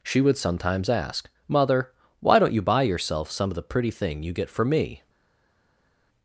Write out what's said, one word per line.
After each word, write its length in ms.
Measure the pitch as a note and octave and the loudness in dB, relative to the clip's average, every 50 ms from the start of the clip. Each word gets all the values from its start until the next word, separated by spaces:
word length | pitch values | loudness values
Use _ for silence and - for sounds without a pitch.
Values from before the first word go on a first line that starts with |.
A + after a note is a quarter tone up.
| _ | _
She 180 | - - C3 | 0 0 2
would 160 | C3+ C#3 C3 | 4 4 2
sometimes 520 | - - F2+ F2 F2 - F2+ F#2 F#2+ F#2 B2+ | 2 0 -2 -2 0 0 -2 0 0 0 0
ask, 400 | A#2+ G#2 D2 - - - - - _ _ _ | 0 0 -2 -4 -8 -10 -12 -14 _ _ _
"Mother, 440 | - D3 C#3+ C#3 C3+ C3 B2+ C3 - _ _ _ _ _ _ | -2 0 2 2 4 2 0 0 -4 _ _ _ _ _ _
why 200 | - - - A3+ | 2 4 6 6
don't 140 | F#3 - A2+ | 4 4 2
you 80 | A2 | 0
buy 220 | F#2 - - C3 C#3 | 0 2 2 2 2
yourself 460 | A2+ F2 E2+ - - E2 D#2 D#2 - | 0 0 -2 -4 -4 -4 -4 -4 -6
some 220 | - - G2+ G2 | -4 -4 -4 -4
of 40 | F2+ | -4
the 60 | F2 | -8
pretty 300 | - _ - B2+ A#2+ A#2 | -10 _ -4 -2 -2 -2
thing 320 | - - G#2+ E2+ D2 D2+ D#2 | -4 -4 -4 -4 -4 -6 -6
you 100 | F2 F2 | -6 -4
get 160 | G2 F2 - | -6 -6 -6
for 160 | - - A2+ | -2 -2 0
me?" 380 | B2+ D#3 D3+ G2+ A#1+ - - _ _ _ _ _ _ _ _ _ _ _ _ _ _ _ _ _ _ _ _ _ _ _ _ | 0 0 0 -2 -4 -6 -16 _ _ _ _ _ _ _ _ _ _ _ _ _ _ _ _ _ _ _ _ _ _ _ _